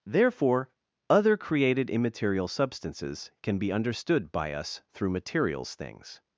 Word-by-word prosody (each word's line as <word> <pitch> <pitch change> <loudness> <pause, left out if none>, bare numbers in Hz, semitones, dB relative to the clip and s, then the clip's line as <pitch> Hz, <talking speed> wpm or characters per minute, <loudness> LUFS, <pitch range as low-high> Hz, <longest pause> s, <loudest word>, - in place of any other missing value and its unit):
Therefore 145 - +3 0.4
other 215 +1 +7
created 135 - +2
immaterial 105 -4 0
substances 90 - -5
can 100 - -1
be 100 0 -2
understood 110 +3 0
by 75 -3 -3
us 75 +1 -6
through 100 - -2
materials 90 -8 -2
things. - - -14
115 Hz, 120 wpm, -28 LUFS, 95-135 Hz, 0.4 s, other